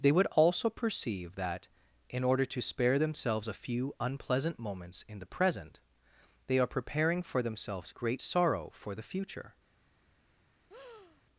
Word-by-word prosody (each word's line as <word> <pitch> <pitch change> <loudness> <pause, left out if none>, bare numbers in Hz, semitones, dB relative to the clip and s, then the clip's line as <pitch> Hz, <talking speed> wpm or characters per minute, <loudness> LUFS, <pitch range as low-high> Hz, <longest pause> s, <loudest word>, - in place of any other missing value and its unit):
"They 140 -1 +7
would 185 +6 +6
also 175 +8 +5
perceive 110 - -1
that, 90 -2 -4 0.4
in 125 +1 -3
order 130 +1 +4
to 130 -1 -3
spare 125 +2 +3
themselves 125 -8 +1
a 110 - -3
few 125 +6 -4
unpleasant 135 +4 -1
moments 95 -5 -7
in 105 -1 -11
the 90 - -12
present 185 - -1 0.7
they 130 - +3
are 125 -1 +3
preparing 155 +6 +1
for 130 -8 -1
themselves 105 -5 -2
great 120 +1 -3
sorrow 175 -2 +2
for 100 -2 -9
the 110 - -9
future. 195 +1 -7
125 Hz, 140 wpm, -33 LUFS, 110-155 Hz, 0.7 s, They